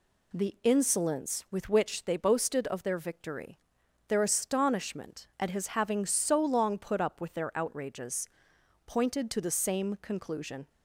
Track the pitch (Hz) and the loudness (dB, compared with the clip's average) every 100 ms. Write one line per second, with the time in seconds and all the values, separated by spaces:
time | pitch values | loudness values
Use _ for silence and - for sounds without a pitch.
0 | _ _ _ 175 202 - 226 269 262 196 | _ _ _ -4 -4 0 4 4 4 2
1 | 165 143 - - - 190 190 208 - - | 2 0 -4 -8 -4 -6 2 2 4 -4
2 | - 175 190 240 - 262 226 185 196 180 | -2 0 4 4 4 0 0 -4 -2 -2
3 | 170 - - 135 - - _ _ _ _ | -4 -8 -8 -8 -10 -16 _ _ _ _
4 | _ 208 208 - - 262 277 214 - 151 | _ 2 4 0 0 2 2 2 -4 -10
5 | - - - - 190 196 185 226 208 208 | -12 -16 -20 -6 -2 -2 -2 -2 0 -2
6 | 196 - - 302 311 247 214 202 - 202 | 0 0 2 2 4 2 2 0 -2 0
7 | 170 - 170 - 156 160 165 147 139 123 | 0 -4 -8 -4 -4 -2 -4 -6 -10 -8
8 | 123 - - _ _ _ _ _ - 233 | -6 -6 -8 _ _ _ _ _ -4 0
9 | 247 277 233 220 170 - - 190 196 202 | 0 0 -2 -2 -2 -2 0 0 -2 -4
10 | - 202 - 156 156 135 143 _ | -4 -6 -4 -6 -6 -10 -12 _